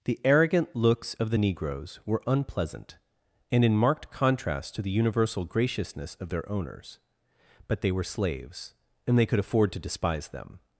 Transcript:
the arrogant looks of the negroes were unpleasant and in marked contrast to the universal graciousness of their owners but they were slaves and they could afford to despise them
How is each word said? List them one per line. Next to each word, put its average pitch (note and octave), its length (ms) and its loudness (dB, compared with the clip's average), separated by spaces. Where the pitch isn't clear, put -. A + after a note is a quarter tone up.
the - 200 -2
arrogant D#3+ 500 4
looks A#2 380 2
of A2 180 -4
the A2 80 2
negroes E2+ 680 -2
were G#2+ 220 -2
unpleasant A2+ 720 -4
and A#2+ 140 6
in A2 120 6
marked B2+ 340 2
contrast B2 640 -2
to A2 80 -6
the G2 80 -4
universal G#2+ 540 0
graciousness G2+ 720 -4
of E2+ 120 -10
their E2+ 220 -4
owners F2 480 -8
but - 140 -2
they F#2+ 120 2
were F#2 120 0
slaves D#2+ 720 -6
and B2 120 4
they A#2 80 4
could A2 120 0
afford G#2+ 340 2
to F#2 80 -8
despise D#2+ 480 -4
them - 320 -14